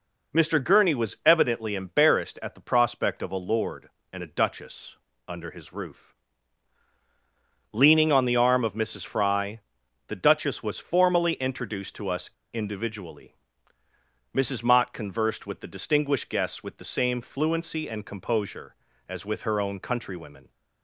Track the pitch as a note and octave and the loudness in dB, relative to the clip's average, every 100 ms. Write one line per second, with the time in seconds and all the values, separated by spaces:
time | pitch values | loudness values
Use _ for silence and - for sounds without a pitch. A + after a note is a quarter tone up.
0 | _ _ _ D#3+ D#3+ D#3 B2+ G3+ F#3+ C3 | _ _ _ 0 4 2 4 4 4 2
1 | A2+ - D#3 E3 C3 A#2 A2 G2 F#2+ - | -2 2 4 6 4 0 -2 -4 -2 4
2 | D#3 A2 E2+ - G2+ - - B2 A#2+ - | 4 4 -2 -8 -10 -10 -2 2 2 2
3 | G#2 - F#2+ F#2+ F#2 A2+ G2 D2 C2+ _ | -2 -2 -4 -4 0 0 0 -6 -16 _
4 | _ F#2 E2+ - G#2+ - D2+ - - - | _ -10 -8 0 0 -2 -14 -14 -16 -20
5 | _ _ - F2 E2 E2+ D#2 F#2 F2 C#2 | _ _ -10 -8 -8 -12 -10 -8 -8 -10
6 | - _ _ _ _ _ _ _ _ _ | -20 _ _ _ _ _ _ _ _ _
7 | _ _ _ _ _ _ _ G#2+ C#3+ D#3 | _ _ _ _ _ _ _ 2 4 4
8 | D#3 C#3 B2+ A#2+ B2 B2+ A2+ G#2 A2 G2+ | 4 4 4 2 4 4 0 -2 -4 -4
9 | - A2 G2+ G2+ G2+ G#2 _ _ _ _ | -4 0 2 2 -2 -8 _ _ _ _
10 | _ G2+ D3 D3+ D3 - G#2+ - - F3 | _ 2 4 4 0 -4 -4 -6 0 4
11 | F3+ F3 E3+ E3 C3 B2+ A2 G2+ G2 - | 4 4 0 -2 -4 -4 -6 -4 -6 -6
12 | G2 F2+ - _ _ A#2 G#2 G2 A2+ G#2+ | -2 -2 -4 _ _ -6 -4 -4 -4 -4
13 | F2 D2+ C2 _ _ _ _ _ _ _ | -10 -12 -20 _ _ _ _ _ _ _
14 | _ _ _ B2+ C3+ A#2+ A#2 B2 A#2+ - | _ _ _ -2 0 0 6 6 4 -4
15 | G#2 F#2+ A2 - - F#2+ G2 F#2 - D3+ | -6 0 -2 -2 -8 -8 -8 -10 0 0
16 | C#3 D3 - G#2 F#2 - G2+ - - - | 2 -2 0 -2 -2 -4 -10 -10 -6 -2
17 | B2 B2 - - D#3 E3 - D#3+ D#3 G#2+ | 0 -2 -6 -2 -2 -2 -4 -8 -6 -8
18 | G2+ G2+ - A2+ G2+ E2+ C#2 _ _ _ | -8 -10 -2 -2 -2 -10 -14 _ _ _
19 | - F2+ G2+ G#2 A2+ G#2+ G2+ G2 - B2 | -10 -8 -4 -4 0 0 0 -4 -4 -4
20 | - F2+ D2+ C#2 C#2 _ _ _ | -4 -10 -10 -16 -20 _ _ _